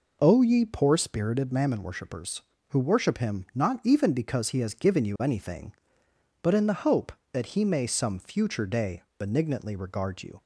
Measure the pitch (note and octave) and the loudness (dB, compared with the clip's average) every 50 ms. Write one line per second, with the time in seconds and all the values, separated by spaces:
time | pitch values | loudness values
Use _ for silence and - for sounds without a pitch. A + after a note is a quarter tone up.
0 | _ _ _ _ D3 D#3 G#3+ B3+ B3+ A#3 A#3+ A#3+ A#3 G#3+ - - C#3+ C#3+ D3+ E3 | _ _ _ _ 6 6 8 8 6 4 4 2 2 0 0 0 2 4 4 2
1 | - - - A#2 G#2 A2 A#2+ C3 C3+ C3 B2+ C3 C#3 C#3 B2 G#2 F2+ F2+ F2+ - | 0 -4 -4 -4 -2 0 0 -2 -2 -2 -2 0 0 0 -2 -4 -6 -8 -10 -10
2 | F#2+ - - E2+ E2 - - - _ _ _ _ _ _ - C#3 B2+ D3 G3+ A#3 | -10 -10 -12 -10 -10 -10 -12 -12 _ _ _ _ _ _ -2 -2 2 2 0 2
3 | - F#3 - - C3 A2 G#2 F#2+ F#2 _ _ A#2+ C#3+ D#3 E3+ - - A3+ C#4 D4 | 2 0 0 0 -2 -2 -2 -6 -8 _ _ 0 0 0 0 0 4 4 4 6
4 | - G3 C3+ B2+ A#2+ - - B2 A2+ - - B2+ A#2 A2 - _ - F#3+ G3 D#3 | 4 2 2 0 -2 -2 -2 -2 -2 0 -2 -2 -2 -2 -4 _ 2 2 2 4
5 | A2+ G#2 G2+ - A#2+ D3 B2 F#2+ - F#2 E2+ D#2 - G2 - _ _ _ _ _ | 0 0 -2 -2 -2 -2 -2 -2 -4 -8 -10 -10 -12 -16 -18 _ _ _ _ _
6 | _ _ _ _ _ _ _ _ - E3+ F#3+ G#3+ G#3 G#3 G3 - - D#4 B3+ D#3 | _ _ _ _ _ _ _ _ 0 2 2 2 2 0 -2 0 2 2 2 2
7 | - - - _ _ _ - C3 A2+ - - G3 G#3+ G3+ F3 C#3+ B2 A#2 - - | 0 -4 -18 _ _ _ -6 -6 -6 -2 -2 0 0 2 0 0 0 -2 -2 -2
8 | C3+ A2 F#2+ F2+ - - - G3+ A3 G#3 - - G#2+ F#2 G#2+ A#2 A2 F#2+ F2 F2 | -2 -2 -4 -6 -10 -6 -2 -2 -2 -2 -2 -4 -2 -2 0 -2 -2 -2 -6 -10
9 | _ _ _ _ G2+ G2 G#2+ C#3+ D#3+ D#3 C#3 G#2+ - G#2+ G#2 F2+ F#2+ F2+ - G2+ | _ _ _ _ -6 0 0 0 0 0 -4 -4 -4 -8 -6 -6 -8 -6 -4 -4
10 | F#2+ G2 F#2+ - - E2+ D#2+ - _ | -4 -4 -4 -8 -12 -16 -16 -18 _